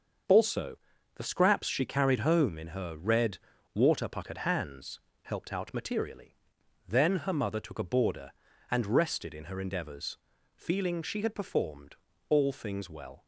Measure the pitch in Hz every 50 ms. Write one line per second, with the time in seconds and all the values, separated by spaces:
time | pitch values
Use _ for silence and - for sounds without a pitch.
0 | _ _ _ _ _ - 185 220 214 - - 95 78 69 65 _ _ _ _ _
1 | _ _ _ - 120 - - - 180 196 208 - - - - - 135 - - 139
2 | 139 135 131 113 107 147 170 170 147 101 82 78 80 85 78 95 92 85 80 76
3 | 82 104 113 117 120 107 - - _ _ _ _ _ _ _ - 123 151 156 -
4 | 123 98 - 98 - - 90 - - 165 180 156 95 73 67 67 - - - -
5 | _ _ _ _ _ - 110 95 - - 101 92 92 - - 120 - - 247 214
6 | 92 73 67 64 60 - _ _ _ _ _ _ _ _ _ _ _ - - 139
7 | 147 170 196 165 - 196 180 147 120 101 92 110 - - - - 104 - 120 127
8 | 120 101 - 69 67 69 - _ _ _ _ _ _ _ 123 123 110 101 110 147
9 | 170 - - - - 80 76 76 76 90 95 95 95 95 95 90 82 73 71 71
10 | - - - _ _ _ _ _ _ _ _ _ - - 180 196 190 180 175 170
11 | 160 - - 214 202 226 - - 190 - - 151 98 80 73 71 71 69 - _
12 | _ _ _ _ _ _ 151 151 139 139 131 - - 104 98 98 95 - 80 76
13 | 67 67 65 - _